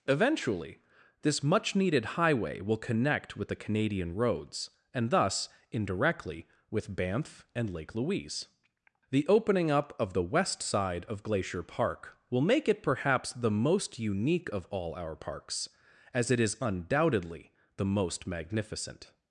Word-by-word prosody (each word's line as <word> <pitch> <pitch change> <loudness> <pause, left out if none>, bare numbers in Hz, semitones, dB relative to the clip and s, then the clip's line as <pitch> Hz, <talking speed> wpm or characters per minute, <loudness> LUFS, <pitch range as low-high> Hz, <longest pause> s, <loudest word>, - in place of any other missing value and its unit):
Eventually, 275 - +2 0.4
this 150 -1 +2
much 210 +9 +3
needed 190 -6 +4
highway 155 - +3
will 110 +5 0
connect 120 +6 0
with - - -5
the - - -2
Canadian 105 -5 -2
roads, 120 +3 -1 0.2
and 115 -2 -1
thus - - +4 0.2
indirectly 100 -4 -1 0.2
with 100 - -4
Banff 95 - -3
and 120 -2 -2
Lake 80 -4 -10
Louise. - - -3 0.6
The 140 +2 +3
opening 200 -4 +5
up 145 0 +2
of 110 -6 -1
the 95 - +2
west 180 - +1
side 95 -5 0
of 110 -2 -8
Glacier 95 -4 -2
Park - - -3
will 125 +1 +2
make 255 - +4
it 210 -1 +3
perhaps 135 - +2
the 120 -3 0
most 150 - +2
unique 115 - 0
of 100 -5 -6
all 90 -5 -5
our 80 -3 -8
parks, - - -5 0.4
as 120 +1 +2
it 125 - +5
is 110 -2 +3
undoubtedly 95 - 0 0.3
the 100 - -1
most 100 -3 0
magnificent. 95 +5 -6
115 Hz, 145 wpm, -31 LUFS, 95-150 Hz, 0.6 s, opening